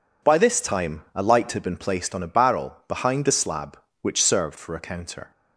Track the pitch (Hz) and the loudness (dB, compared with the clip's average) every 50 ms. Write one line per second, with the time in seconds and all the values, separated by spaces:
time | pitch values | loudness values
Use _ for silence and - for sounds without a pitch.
0 | _ _ _ _ _ 147 156 165 214 240 - - - - 104 92 87 78 76 78 | _ _ _ _ _ 4 6 6 6 4 2 0 -4 -2 -2 -2 -2 -2 -4 -8
1 | - _ _ 90 98 104 120 120 107 - - 104 - 92 87 - - - 95 90 | -12 _ _ -2 2 4 4 4 4 0 -6 -4 -4 -4 -6 -4 -4 -4 -2 -2
2 | - - - 95 87 82 - 113 123 131 113 82 67 65 - _ _ _ - - | -4 -6 -8 -8 -8 0 2 4 4 4 2 0 -4 -8 -12 _ _ _ -8 -2
3 | - 127 131 143 143 143 131 - - 92 80 76 71 71 - _ _ _ _ _ | 0 0 0 2 0 0 0 0 -2 -4 -4 -6 -8 -10 -14 _ _ _ _ _
4 | - 104 - - - - 117 101 85 76 - - - - 82 80 - - 92 87 | -6 -4 0 2 2 2 2 2 0 -2 -6 -12 -10 -10 -10 -10 -8 -8 -10 -10
5 | 85 - - - - - _ _ _ _ _ | -8 -10 -12 -14 -14 -16 _ _ _ _ _